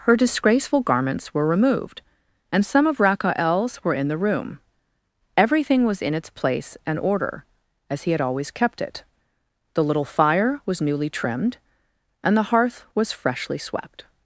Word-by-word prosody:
Her 235 -1 +7
disgraceful 250 +3 +3
garments 135 - -1
were 150 0 +1
removed, 215 +12 +1 0.5
and 195 +2 +3
some 280 +7 +4
of 310 -5 -1
Rachael's 195 +1 +1
were 170 - +1
in 135 +1 -2
the 155 +1 -2
room. 205 +4 -2 0.8
Everything 275 -5 +4
was 205 -4 -1
in 145 - -1
its 160 0 -5
place 130 -3 -3
and 160 0 -2
order 195 +1 -2 0.5
as 140 - -5
he 175 - 0
had 160 -3 0
always 135 +2 -3
kept 240 -1 -1
it, - - -7 0.7
the 160 - +2
little 150 -1 0
fire 185 - +2
was 185 -4 -3
newly 150 0 -1
trimmed, 155 - -3 0.7
and 205 +3 +4
the 220 - +3
hearth 235 +2 +1
was 220 0 +1
freshly - - -4
swept. - - -9
190 Hz, 160 wpm, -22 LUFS, 150-235 Hz, 0.8 s, Her